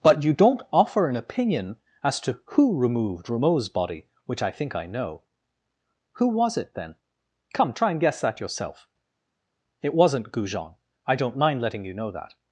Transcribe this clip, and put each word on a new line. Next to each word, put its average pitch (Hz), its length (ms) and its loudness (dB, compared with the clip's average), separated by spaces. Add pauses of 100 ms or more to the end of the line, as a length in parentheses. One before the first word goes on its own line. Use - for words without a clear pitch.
But 190 200 6
you 151 100 4
don't 226 300 6 (100)
offer 185 360 2
an 127 80 -2
opinion 113 600 -2 (260)
as 139 180 -2
to - 260 -4
who 262 300 4
removed 117 520 0
Rameau's 123 400 0
body 87 380 -4 (200)
which 123 160 -4
I 98 80 0
think 143 240 -6
I 85 120 -6
know." 95 360 -8 (880)
"Who 247 160 0
was 226 280 0
it, - 180 -6
then?" 82 200 -10 (580)
"Come, 147 200 0
try 220 180 -2
and 165 100 -4
guess 151 200 2
that 113 200 -2
yourself. - 480 -10 (920)
It 147 120 -2
wasn't 143 380 2
Goujon; 95 440 -6 (300)
I 131 100 2
don't 127 220 -4
mind 143 240 2
letting 107 220 -4
you 95 100 -10
know 107 180 -6
that. 85 220 -12 (180)